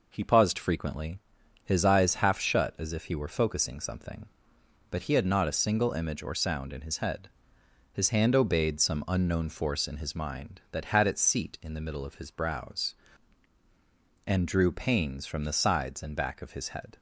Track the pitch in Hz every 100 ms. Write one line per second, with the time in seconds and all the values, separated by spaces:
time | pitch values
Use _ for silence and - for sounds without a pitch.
0 | _ - 101 113 98 - - 82 80 69
1 | 78 95 _ _ _ _ - 92 95 98
2 | 92 - 101 92 - 110 76 - 80 80
3 | - 80 73 - 113 - - 65 - -
4 | - - - _ _ _ _ _ _ 90
5 | - 143 92 98 80 - 104 110 120 80
6 | 80 76 - 78 95 73 67 69 78 -
7 | 101 - - _ _ _ _ _ _ -
8 | 95 107 113 131 113 85 78 76 - 76
9 | - 92 90 85 80 - 78 71 - 73
10 | 73 82 76 65 76 - _ 85 - 107
11 | 101 - - 127 - - 80 78 78 73
12 | 69 - 69 - 80 71 - - - -
13 | - - _ _ _ _ _ _ _ _
14 | _ _ - 95 87 95 90 - - 117
15 | 73 67 - 78 76 - 107 82 65 65
16 | 76 76 67 - 73 69 - - - -